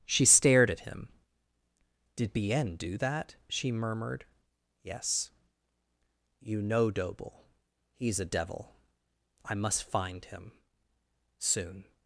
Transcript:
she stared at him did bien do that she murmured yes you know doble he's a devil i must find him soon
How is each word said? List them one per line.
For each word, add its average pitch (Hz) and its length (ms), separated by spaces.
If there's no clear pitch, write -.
she - 200
stared 127 460
at - 100
him - 300
did 113 180
bien 104 440
do 90 220
that 143 360
she - 240
murmured 113 540
yes - 500
you 107 220
know 113 300
doble - 520
he's 110 280
a 90 120
devil - 460
i - 120
must 104 300
find 92 380
him 92 300
soon 95 480